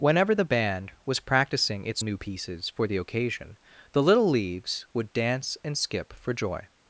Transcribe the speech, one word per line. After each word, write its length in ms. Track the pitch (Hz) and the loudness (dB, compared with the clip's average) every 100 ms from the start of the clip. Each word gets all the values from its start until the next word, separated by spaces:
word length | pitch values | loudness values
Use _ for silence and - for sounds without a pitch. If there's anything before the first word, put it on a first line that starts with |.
Whenever 320 | 143 165 196 | 4 4 4
the 120 | 208 | 2
band 480 | 175 120 107 92 95 - | 2 2 2 -2 -6 -10
was 140 | - 127 | -4 -4
practicing 680 | - 131 139 135 - 101 | 2 2 2 0 -2 -2
its 180 | 107 - | -6 -4
new 180 | 110 101 | -4 -4
pieces 520 | - 95 - 85 - | -6 -8 -8 -10 -8
for 180 | - 110 | -4 -2
the 120 | 95 | 0
occasion 580 | 90 113 120 - - 107 _ - - | -2 -2 -2 -4 -10 -18 _ -20 -2
the 80 | 143 | 2
little 260 | 143 226 208 | 6 6 6
leaves 580 | 127 95 90 - - - | 4 0 -4 -6 -8 -4
would 220 | 120 107 | -6 -2
dance 420 | 120 117 131 - - | -2 0 -2 -6 -8
and 140 | 156 147 | -6 -4
skip 340 | - 98 80 | -4 -4 -6
for 220 | - - | -8 -6
joy. 340 | 120 104 82 - _ | -2 -4 -4 -10 _